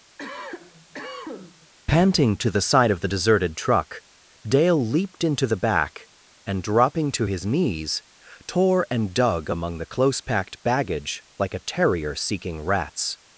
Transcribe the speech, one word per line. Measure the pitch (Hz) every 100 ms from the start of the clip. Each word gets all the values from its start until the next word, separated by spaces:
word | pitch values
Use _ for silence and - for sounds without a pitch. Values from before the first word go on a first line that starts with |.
| _ - 294 554 - 370 - - - - 466 508 453 208 175 - _ - -
Panting | 156 190 185 123 101
to | 113
the | 98
side | - 139 120
of | 92
the | 95
deserted | 95 95 107 90
truck, | 80 - 107 - - - - _ - 110
Dale | 135 175 165
leaped | 113 143 196 -
into | 165 143
the | 120 101
back, | 113 92 73 - - - - - -
and, | 95
dropping | 92 110 131 165 147
to | - 104
his | 92 95
knees, | 147 156 80 78 - - - - - -
tore | 180 185 185 -
and | 120 104
dug | 92 123 85 78
among | 85 85 82
the | 80
close | - 135 131
packed | - 107 92 -
baggage | 120 131 135 78 73 - - -
like | 98
a | 95
terrier | - - 170 90 76 71
seeking | - 98 92 80
rats. | 78 98 78 - - - -